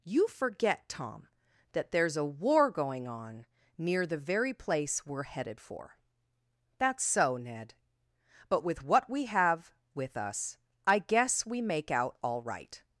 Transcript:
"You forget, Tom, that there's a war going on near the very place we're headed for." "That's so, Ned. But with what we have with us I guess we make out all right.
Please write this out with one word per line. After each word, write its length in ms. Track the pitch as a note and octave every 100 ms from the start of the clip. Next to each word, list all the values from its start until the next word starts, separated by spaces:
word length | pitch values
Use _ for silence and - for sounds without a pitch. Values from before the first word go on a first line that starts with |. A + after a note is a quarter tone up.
"You 240 | E3+ B3 A4+
forget, 600 | - B3+ - G#3+ - _
Tom, 380 | - A#2+ - - _ _ _ _
that 180 | E3 -
there's 260 | F3 E3 D3+
a 80 |
war 460 | D3 C#3+ G#3+ D#4 C#4+
going 360 | D#3+ C#3 C3 B2
on 380 | A#2 A2+ A2+ A#2 _ _ -
near 280 | E3+ F#3
the 120 | F3 D#3+
very 360 | C#3+ G3 C4
place 520 | - - D#3 D3 -
we're 180 | - C#3
headed 360 | C3+ C3+ A#2+ G#2+
for." 380 | - G2 - - _ _ _ _ _ _ _ _
"That's 260 | C4 C4
so, 340 | - G#3 D3 B2
Ned. 380 | A#2+ A2+ A2+ _ _ _ _ _ _ - -
But 140 | F3
with 200 | E3+ D#3+
what 260 | C3+ A3+ -
we 160 | C4+
have 460 | B3 G#3 F3+ E3 - _ _
with 240 | C#3+ C3 A#2+
us 400 | G#2 - - - _ _
I 140 | - G3+
guess 460 | - A3 B3+ -
we 160 | A3 A#3+
make 300 | A3+ D#3 D3+
out 260 | B2 B2+ _
all 180 | A#2+ A#2+
right. 420 | A#2 F#2 C#2 - _ _